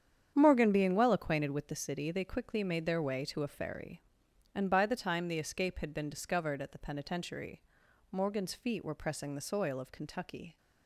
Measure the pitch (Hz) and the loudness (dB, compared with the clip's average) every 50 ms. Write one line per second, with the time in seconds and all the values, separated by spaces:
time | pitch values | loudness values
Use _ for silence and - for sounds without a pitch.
0 | _ _ _ _ _ _ _ 285 294 302 277 233 240 214 196 202 190 185 180 202 | _ _ _ _ _ _ _ 8 10 10 10 10 6 6 6 6 4 4 6 6
1 | 240 254 208 - - - 160 151 147 143 139 147 - - 156 - - - 139 151 | 6 6 4 2 2 0 0 2 2 0 -2 -4 -4 -6 -8 -8 -6 -6 -6 -4
2 | 147 156 170 190 185 - - 254 233 - - 214 202 185 165 165 160 170 165 170 | -4 -4 -4 -4 -6 -4 -6 -8 -6 -4 -4 -2 -2 0 -2 -2 0 0 0 0
3 | 156 135 131 131 143 - - 156 143 147 - - - 85 - - - - - - | 0 -2 -2 -4 -4 -6 -4 -4 -4 -6 -6 -8 -6 -6 -6 -8 -10 -12 -14 -18
4 | _ _ _ _ _ _ _ _ _ _ _ 202 196 190 190 185 202 208 247 - | _ _ _ _ _ _ _ _ _ _ _ -4 0 2 4 4 4 4 0 -2
5 | - 190 170 170 175 170 170 160 147 - - - 185 185 180 - - 151 147 151 | -2 -2 -2 0 0 -2 -2 -4 -4 -4 -2 -2 -2 -2 -2 -4 -8 -4 -4 -4
6 | 151 147 147 - - - 185 175 160 156 143 139 139 - - - - - 147 143 | -4 -4 -6 -8 -4 -2 -2 0 0 -2 -4 -4 -6 -10 -10 -12 -8 -6 -6 -6
7 | 139 - 180 175 170 - - - - - - - _ _ _ _ _ _ _ _ | -4 -4 -4 -4 -4 -6 -8 -8 -10 -10 -12 -16 _ _ _ _ _ _ _ _
8 | _ _ - 190 190 202 202 214 190 170 - - _ 247 226 175 - 156 147 - | _ _ -2 -2 -2 0 0 -2 -4 -4 -8 -4 _ -4 -2 -2 -4 -6 -8 -4
9 | - 165 147 - - 143 143 143 - - 202 208 196 147 131 131 131 - - - | -4 -6 -4 -4 -6 -6 -6 -6 -6 -4 -2 0 0 -2 -2 -4 -8 -10 -10 -12
10 | 143 - - 185 170 - - - - 170 - _ _ _ _ _ _ | -12 -8 -8 -10 -10 -8 -12 -14 -14 -14 -18 _ _ _ _ _ _